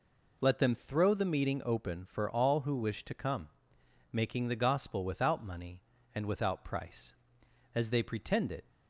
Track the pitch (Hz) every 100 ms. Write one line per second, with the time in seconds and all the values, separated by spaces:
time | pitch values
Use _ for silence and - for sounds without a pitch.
0 | _ _ _ _ 131 131 127 117 - 139
1 | 190 208 190 151 139 135 - 117 98 87
2 | 98 - 104 117 131 151 135 135 110 104
3 | - - 135 127 80 _ _ _ _ _
4 | _ 117 113 123 120 117 123 139 - 104
5 | 92 87 135 165 110 87 87 90 _ _
6 | _ 107 104 101 104 90 - 85 85 -
7 | - _ _ _ _ _ _ 120 110 120
8 | 110 113 - 220 165 78 - _